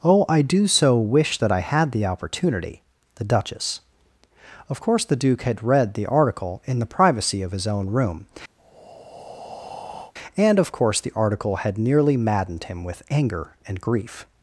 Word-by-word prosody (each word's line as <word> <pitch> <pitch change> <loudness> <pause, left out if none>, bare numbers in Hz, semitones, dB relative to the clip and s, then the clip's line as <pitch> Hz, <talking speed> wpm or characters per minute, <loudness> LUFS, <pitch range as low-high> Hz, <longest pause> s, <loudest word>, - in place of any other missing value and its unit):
"Oh, 190 +4 +6
I 160 -1 +4
do 185 +9 +2
so 145 -10 +5
wish 130 +8 +2
that 110 -2 0
I 90 - +2
had 150 - 0
the 110 -4 -2
opportunity," 90 -1 -4 0.3
the - - -8
Duchess. - - -2 0.9
Of 135 - -8
course 230 -1 +1
the 145 -11 -1
Duke 130 -3 +1
had 120 -5 -3
read 120 -3 +2
the 105 - -4
article 100 -10 0
in 130 -2 -3
the 115 - -2
privacy 110 - +2
of 95 -2 -7
his 100 0 -5
own 100 -2 -3
room, 100 -7 -2 2.1
and 210 0 +4
of 175 - +2
course 105 -2 +1
the - - -7
article 105 -2 -1
had 105 -1 -4
nearly 140 +5 +3
maddened 95 -7 -2
him 90 -1 -11
with 90 -1 -11
anger 140 -5 -2
and 95 -1 -9
grief. 115 -2 -4
115 Hz, 165 wpm, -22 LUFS, 100-145 Hz, 2.1 s, Oh